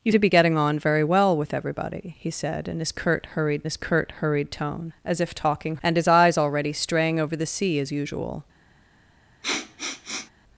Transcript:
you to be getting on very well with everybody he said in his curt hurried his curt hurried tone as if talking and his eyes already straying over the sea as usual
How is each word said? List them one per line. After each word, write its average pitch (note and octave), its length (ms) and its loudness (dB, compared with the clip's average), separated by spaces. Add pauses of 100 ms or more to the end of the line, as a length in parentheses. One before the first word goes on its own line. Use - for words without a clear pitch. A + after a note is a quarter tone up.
you A3+ 100 2
to G#3+ 60 6
be G3+ 100 4
getting E3+ 280 6
on D3+ 220 2
very D3+ 260 2
well F#3 320 4
with D3 180 -2
everybody C#3+ 680 -6
he - 100 -8
said D#3+ 400 -6
in E3 100 -6
his D#3+ 120 -4
curt - 400 -2
hurried D3+ 340 -2
his D#3+ 120 -6
curt - 400 -2
hurried D3 340 -2
tone D#3+ 420 -8 (120)
as E3+ 160 -2
if E3+ 120 -2
talking D#3 520 -2
and E3 100 2
his E3+ 140 2
eyes E3+ 280 6
already D3 360 0
straying D#3+ 480 0
over D#3 160 -2
the D#3 100 -4
sea F3 320 -2
as C#3 140 -4
usual - 500 -6 (2250)